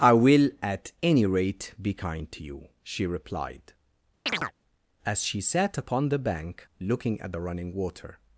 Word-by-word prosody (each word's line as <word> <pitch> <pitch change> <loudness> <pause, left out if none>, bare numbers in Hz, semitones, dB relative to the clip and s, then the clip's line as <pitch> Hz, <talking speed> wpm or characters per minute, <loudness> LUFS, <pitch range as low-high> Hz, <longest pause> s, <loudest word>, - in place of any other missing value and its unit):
"I 125 - +10
will 140 +5 +9
at 100 -1 -4
any 145 -11 +6
rate 95 +1 -1
be 100 0 -2
kind 80 -5 -7
to - - -12
you," 70 -2 -13
she - - -3
replied, 90 0 -7 1.3
as - - +1
she 100 - -1
sat 185 - +2
upon 135 +1 0
the 145 0 +1
bank 85 -8 -5
looking 115 +2 -1
at 95 - -9
the 85 - -6
running 90 +1 -6
water. 95 -3 -7
100 Hz, 160 wpm, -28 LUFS, 90-125 Hz, 1.3 s, I